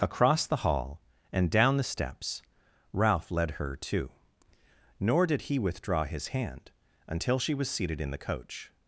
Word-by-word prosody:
Across - - +4
the - - +1
hall, 70 +2 -1 0.3
and 90 -3 +2
down 130 +5 +6
the 135 - +2
steps, - - -4 0.5
Ralph 105 -4 +3
led 85 -2 0
her 70 -3 -5
too; - - -3 0.9
nor 160 - +4
did 150 -4 0
he 140 -1 0
withdraw 90 -5 -1
his 75 0 -5
hand 130 -3 -5 0.4
until 90 +11 +1
she 130 +4 +1
was 140 -2 -1
seated 80 - -2
in 70 -3 -3
the 70 - -5
coach. - - -7
95 Hz, 160 wpm, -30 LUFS, 80-130 Hz, 0.9 s, down